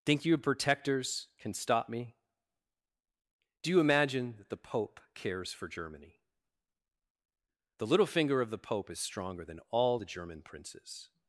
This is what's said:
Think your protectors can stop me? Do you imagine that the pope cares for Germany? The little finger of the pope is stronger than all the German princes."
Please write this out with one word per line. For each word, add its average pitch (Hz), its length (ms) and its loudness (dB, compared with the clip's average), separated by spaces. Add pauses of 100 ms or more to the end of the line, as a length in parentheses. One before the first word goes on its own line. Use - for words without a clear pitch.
Think 147 200 2
your 165 120 6
protectors 139 1000 0
can 104 160 -6
stop 117 340 0
me? 117 280 -8 (1500)
Do 156 80 -4
you 180 100 8
imagine 135 600 4
that 101 100 -20
the 107 80 -6
pope - 420 -4 (140)
cares 92 400 -6
for - 140 -10
Germany? 78 540 -12 (1600)
The 113 80 -2
little 175 220 4
finger 139 340 2
of 117 80 -2
the 110 80 -6
pope 101 320 -6
is 85 100 -10
stronger 90 460 -6
than 80 140 -12 (100)
all 123 300 2
the 101 80 -6
German 85 360 -10
princes." - 680 -16 (180)